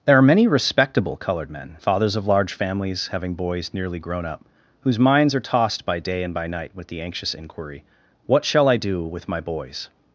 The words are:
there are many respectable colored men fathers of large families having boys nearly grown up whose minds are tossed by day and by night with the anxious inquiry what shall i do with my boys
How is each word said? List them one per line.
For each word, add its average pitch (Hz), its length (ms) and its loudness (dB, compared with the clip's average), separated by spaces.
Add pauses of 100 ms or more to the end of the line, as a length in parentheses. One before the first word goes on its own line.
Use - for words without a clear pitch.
there 139 120 8
are 131 100 10
many 202 200 6
respectable 135 680 2
colored 80 360 -4
men 71 300 -12
fathers 101 340 0
of 101 140 -4
large 98 260 2
families 95 540 -4
having 90 260 -6
boys 87 400 -4
nearly 92 240 -6
grown 85 280 -6
up 76 180 -10 (380)
whose 120 180 0
minds 139 340 6
are 135 60 0
tossed 117 440 0
by 87 140 -2
day 90 240 -4
and 90 100 -6
by 85 140 -4
night 85 300 -8
with 87 100 -14
the 82 160 -10
anxious - 320 -8
inquiry 76 480 -14 (460)
what 139 160 4
shall 143 240 2
i 123 80 4
do 98 320 -2
with 85 240 -8
my 85 100 -2
boys 78 480 -8 (280)